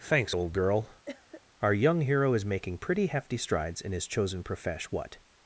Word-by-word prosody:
"Thanks, - - +3
old 90 -1 -1
girl. 100 +4 +2 0.7
Our 105 -1 +4
young 155 +10 +4
hero 140 -1 +4
is 110 -3 +1
making 95 -3 -3
pretty 185 - +1
hefty 140 -6 -3
strides 85 -6 -2
in 100 - -7
his 90 -1 -3
chosen 95 -5 -2
profesh, - - -6
what? - - -6
105 Hz, 175 wpm, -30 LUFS, 90-135 Hz, 0.7 s, Our